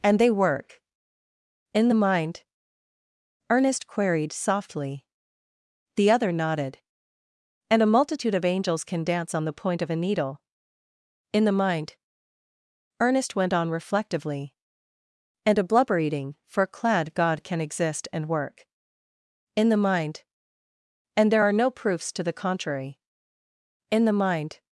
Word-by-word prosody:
"And 205 +1 +5
they 235 +1 +7
work, 215 - 0 0.9
in 220 +3 +4
the 240 - +5
mind?" 185 -6 +1 1.1
Ernest 260 +2 +3
queried 170 -7 -1
softly. 150 -9 -4 0.9
The 205 0 +5
other 225 -5 +4
nodded. 160 -4 -2 0.9
"And 225 0 +6
a 215 0 +5
multitude 265 -4 +2
of 185 -1 0
angels 180 -3 0
can 170 -3 -4
dance 175 0 -2
on 160 -1 -1
the 155 - -3
point 175 +3 -4
of 170 - -3
a 165 - -1
needle, 160 -6 -2 0.9
in 210 +1 +3
the 210 - +4
mind," 185 -5 -1 1.0
Ernest 255 +1 +2
went 185 -1 +1
on 170 -1 +1
reflectively. 160 -5 -4 0.9
"And 210 0 +5
a 205 - +4
blubber 220 -2 +3
eating, 150 -2 -3
fur 195 -2 +1
clad 185 -6 -1
god 165 -3 +1
can 175 -3 -4
exist 155 0 -3
and 160 0 -5
work, 165 - -4 0.9
in 215 +1 +4
the 220 -2 +4
mind; 180 -6 0 0.9
and 215 0 +5
there 220 -1 +5
are 205 0 +4
no 240 +5 +3
proofs 200 -9 -3
to 185 - -4
the 170 -1 -2
contrary, 145 -8 -5 0.9
in 220 +1 +3
the 215 - +3
mind. 180 -6 -1
185 Hz, 140 wpm, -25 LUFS, 160-215 Hz, 1.1 s, they